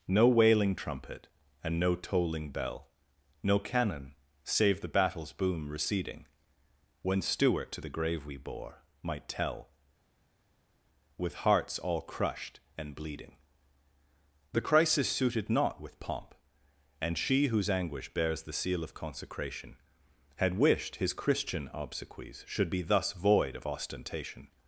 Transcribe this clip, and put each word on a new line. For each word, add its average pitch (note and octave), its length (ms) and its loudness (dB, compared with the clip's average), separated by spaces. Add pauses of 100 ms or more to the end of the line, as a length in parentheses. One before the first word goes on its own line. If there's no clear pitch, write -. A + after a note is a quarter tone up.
No G#2 200 6
wailing A2 480 6
trumpet C2+ 520 -8 (360)
and E2 160 0
no F2+ 160 4
tolling E2 540 -2
bell, B1+ 400 -6 (540)
No G2+ 160 4
cannon, E2+ 560 -2 (280)
save G2+ 380 2
the F#2 60 -6
battle's F2 440 0
boom F2 380 -2
receding, - 560 -4 (800)
When F#2+ 180 2
Stuart F2+ 520 0
to - 80 -10
the D2+ 100 -8
grave D#2+ 360 -2
we C#2+ 120 -8
bore, A#1 480 -10 (180)
might - 240 -4
tell, B1 420 -4 (1500)
With F2 180 -2
hearts G2 440 2
all E2+ 220 -2
crushed - 580 -4 (180)
and D2 180 -8
bleeding. D2+ 420 -10 (1120)
The A#2+ 100 0
crisis D#3 480 4
suited A2+ 400 0
not A#2+ 320 0
with - 200 -12
pomp, - 340 -6 (680)
and E2 160 0
she C#3 300 2
Whose G#2+ 220 2
anguish E2+ 440 -2
bears D#2+ 300 0
the D2+ 100 -10
seal F2+ 300 -2
of D#2 100 -8
consecration - 840 -8 (580)
Had F#2 240 0
wished C3 380 4
his F#2 160 0
Christian - 600 -2
obsequies - 760 -10
should F2+ 240 0
be F2+ 100 0
Thus F2+ 320 2
void F2 420 4
of B1+ 120 -8
ostentation. C#2+ 840 -6 (180)